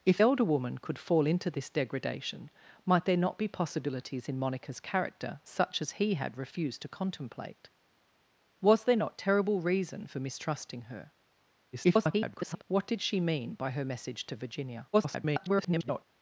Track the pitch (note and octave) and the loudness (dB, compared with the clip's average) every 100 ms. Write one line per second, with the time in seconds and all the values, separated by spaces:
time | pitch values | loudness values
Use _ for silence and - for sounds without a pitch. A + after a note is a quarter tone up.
0 | - F3+ A3 C4 G3+ D3 B2 C3 - C#3 | 4 6 6 6 2 2 0 -6 -6 -8
1 | - E3 D3 F3+ F3+ D3 - D3+ B2 C3+ | 2 4 4 2 0 -4 -4 -4 -2 -2
2 | B2+ C3 - - D3 _ - - - F3+ | -4 -4 -8 -10 -16 _ -20 -8 2 4
3 | - F3+ F3+ - G#3+ - E3 D#3 C3+ B2+ | 4 2 2 0 -4 -2 -2 -2 -4 -6
4 | - C3 C3 C3 C3 B2+ - C3 - F#3+ | -6 -6 -4 -4 -2 -4 -8 -12 -2 -2
5 | - _ - C#3+ - - F3+ - D#3 - | -2 _ -8 -8 -8 0 0 0 -6 0
6 | G#3+ E3 B2+ A#2 C3 - D3 - - - | 0 2 -2 -6 -8 -4 -4 -4 -12 -4
7 | F#3+ - C3 - A#2 - - _ _ _ | -6 -4 -10 -8 -12 -12 -20 _ _ _
8 | _ _ _ _ _ _ F#3+ G#3+ - A#3 | _ _ _ _ _ _ 6 6 6 4
9 | D#3 - G3 G3+ G3 G3+ E3 F#3+ F3+ - | 2 -2 2 4 4 2 2 2 0 -6
10 | - C#3 C3+ - - C#3+ - B2 A2+ A2 | -6 -6 -6 -4 -4 -4 -6 -12 -10 -14
11 | - _ _ _ _ _ _ B2 F3+ G#3+ | -14 _ _ _ _ _ _ 2 4 4
12 | D#3+ G#3 - - - E3 - F#3+ - A3+ | 2 0 -2 -6 -8 -8 -2 -2 0 -4
13 | - F#3+ E3+ D#3 A#2+ A3 C3+ C3 C3 B2 | -2 0 0 0 -4 -4 -4 -2 -4 -6
14 | - A#2 - G#2+ B2 - C3+ A#2 C3 G#3+ | -8 -10 -10 -8 -8 -8 -8 -10 2 2
15 | - - D3+ C#3+ - G3 F#3 E3 D#3 C3 | 2 -2 0 0 2 0 2 0 0 -6
16 | _ _ | _ _